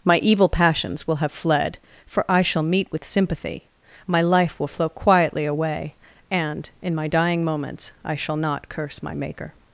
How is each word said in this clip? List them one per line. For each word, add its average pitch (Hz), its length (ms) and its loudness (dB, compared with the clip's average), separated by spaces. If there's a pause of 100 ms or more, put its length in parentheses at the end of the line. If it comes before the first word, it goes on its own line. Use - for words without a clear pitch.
My 175 140 4
evil 202 320 4
passions - 580 0
will 160 100 0
have 147 140 -2
fled, - 460 0 (300)
for - 220 -2
I 185 120 4
shall 170 220 0
meet 175 280 0
with - 140 -6
sympathy! - 580 -2 (440)
my 170 140 2
life 175 380 2
will 143 80 -2
flow 160 220 -2
quietly 170 560 2
away, 156 480 -4 (380)
and, 151 380 -4 (120)
in 170 140 -2
my 156 120 -2
dying 170 360 2
moments, 147 480 -4 (120)
I 156 120 -4
shall 151 200 -4
not 151 340 -2
curse - 340 -8
my 147 100 -8
maker." 147 400 -8 (200)